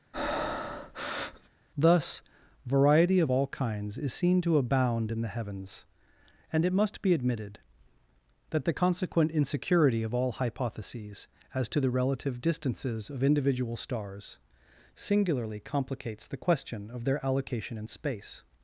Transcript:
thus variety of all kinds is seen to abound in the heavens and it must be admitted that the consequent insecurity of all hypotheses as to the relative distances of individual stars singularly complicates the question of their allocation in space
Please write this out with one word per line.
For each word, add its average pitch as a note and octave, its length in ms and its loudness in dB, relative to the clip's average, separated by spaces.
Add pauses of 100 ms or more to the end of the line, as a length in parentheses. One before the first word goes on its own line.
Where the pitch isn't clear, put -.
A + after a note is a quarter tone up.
(1800)
thus D#3+ 460 4 (440)
variety D3+ 520 6
of D3+ 140 4
all C3 160 2
kinds G#2+ 500 -4
is C#3 160 -4
seen F3+ 300 4
to E3 160 2
abound A#2+ 520 2
in A2+ 120 -2
the A#2 60 -2
heavens G2 580 -8 (680)
and D#3+ 140 2
it F3+ 80 0
must G#3 260 0
be F#3 140 2
admitted A#2+ 460 -2 (880)
that D#3 160 -2
the D#3+ 80 2
consequent F3 580 2
insecurity D3 720 2
of A2 100 -4
all B2 200 0
hypotheses A2+ 960 -6 (260)
as C3 160 -2
to D3+ 100 0
the C3 120 2
relative B2+ 500 -2
distances B2 680 -2
of C3+ 140 -4
individual C3 540 2
stars G#2 600 -8 (580)
singularly C3+ 640 0
complicates C3 640 -4
the - 120 -8
question A2+ 520 -2
of A#2+ 140 -8
their C3+ 200 0
allocation C3 540 -2
in G#2+ 80 -6
space - 560 -8 (220)